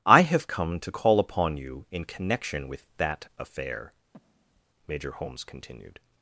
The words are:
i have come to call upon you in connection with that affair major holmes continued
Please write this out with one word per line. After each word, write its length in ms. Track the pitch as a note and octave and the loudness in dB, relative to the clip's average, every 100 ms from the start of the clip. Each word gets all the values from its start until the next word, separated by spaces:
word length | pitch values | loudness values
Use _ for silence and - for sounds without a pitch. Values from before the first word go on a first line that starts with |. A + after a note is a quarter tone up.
| G2 | 10
i 140 | C3+ | 10
have 260 | E3+ D#3+ - | 10 0 -2
come 320 | - E2 F2 | -4 -2 -4
to 120 | - | -6
call 300 | - A2+ G#2+ | 0 4 4
upon 380 | G2+ - E2 D2 | 4 0 0 -2
you 280 | C2+ C2 - | -8 -14 -10
in 140 | F2+ | -10
connection 640 | D#2+ - F#2 A2+ - D2 C2+ | -10 -6 -4 -4 -4 -8 -8
with 160 | C2+ _ - | -12 _ -6
that 280 | D#2 D2+ - - | -4 -4 -14 -16
affair 560 | - - C2+ A1+ - _ _ - _ _ _ _ _ _ - | -12 -10 -8 -10 -12 _ _ -20 _ _ _ _ _ _ -10
major 240 | D2 C#2+ | -8 -8
holmes 320 | - C#2 B1+ | -8 -10 -10
continued 560 | - - - A#1+ G1+ - _ _ | -14 -16 -16 -18 -18 -20 _ _